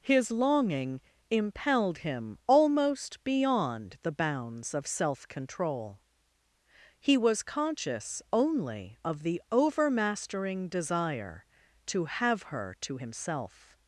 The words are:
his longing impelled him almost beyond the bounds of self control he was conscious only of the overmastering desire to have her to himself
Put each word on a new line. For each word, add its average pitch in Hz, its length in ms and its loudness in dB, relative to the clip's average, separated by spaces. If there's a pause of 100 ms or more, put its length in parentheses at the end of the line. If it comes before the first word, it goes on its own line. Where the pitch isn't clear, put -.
his 262 300 4
longing 226 680 2 (300)
impelled 214 680 2
him 120 460 -4
almost 285 760 4
beyond 208 760 0
the 165 100 -2
bounds 127 640 -4
of 143 120 -4
self 147 440 -2
control 131 720 -6 (1000)
he 277 180 4
was 226 240 4
conscious 294 800 -4 (120)
only 147 720 0
of 156 180 -4
the 170 260 -2
overmastering 208 1160 0
desire 156 760 -4 (400)
to 180 200 -2
have 233 380 -2
her 101 380 -8
to 135 160 -6
himself 123 800 -8 (120)